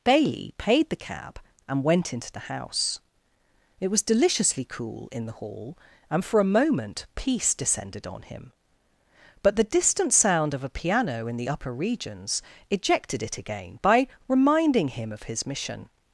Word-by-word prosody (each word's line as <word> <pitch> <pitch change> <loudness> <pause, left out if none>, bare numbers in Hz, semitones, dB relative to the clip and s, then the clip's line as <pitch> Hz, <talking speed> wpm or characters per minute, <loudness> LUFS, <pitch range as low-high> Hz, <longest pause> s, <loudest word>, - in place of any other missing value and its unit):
Bailey 275 +4 +3
paid 270 +9 +3
the - - -3
cab - - -12 0.3
and 135 0 -1
went 165 0 +2
into 120 - -8
the - - -13
house. 65 -1 -3 0.8
It 190 - -2
was 215 0 +4
deliciously 225 - +3
cool 115 -2 -10
in 115 -1 -7
the 115 - -10
hall, 110 - -13 0.3
and - - 0
for 215 - +2
a 205 - +4
moment 225 +10 +1
peace 255 -6 +1
descended - - -2
on - - -12
him. - - -16 0.9
But 200 0 +5
the 225 - +4
distant 350 - +3
sound 160 -8 +6
of 140 -1 -6
a 135 - -6
piano 170 - -1
in 120 0 -6
the 120 +2 -5
upper 140 -3 -5
regions 120 - -4 0.3
ejected 310 - 0
it - - -6
again - - -11
by 235 +7 +5 0.2
reminding 270 - +4
him 115 -2 -9
of 105 -1 -12
his 115 +1 -5
mission. 140 0 -7
185 Hz, 165 wpm, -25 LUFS, -, 0.9 s, sound